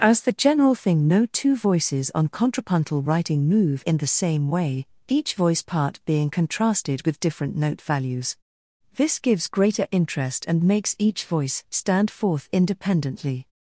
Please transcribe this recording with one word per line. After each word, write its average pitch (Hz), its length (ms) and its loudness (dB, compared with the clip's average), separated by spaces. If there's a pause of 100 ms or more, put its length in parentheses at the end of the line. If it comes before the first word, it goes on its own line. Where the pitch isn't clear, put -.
As 226 180 4
the 254 100 0
general 277 420 4
thing 165 340 2
no 202 200 4
two 277 280 0
voices 170 600 0
on 156 120 2
contrapuntal 170 760 -2
writing 151 440 0
move 165 380 2
in 160 120 2
the 147 100 -2
same 151 400 -2
way, 143 400 -2 (220)
each 294 260 -2
voice 170 260 2
part 147 440 -2
being 151 260 0
contrasted 170 760 -2
with 156 180 -2
different 151 340 -2
note 147 240 -2
values. 127 560 -4 (600)
This 302 240 0
gives 214 280 0
greater 202 440 0
interest 151 580 -2
and 165 120 2
makes 202 360 0
each 214 260 0
voice 143 460 -4
stand 202 400 0
forth 170 420 -2
independently. 160 960 -2 (160)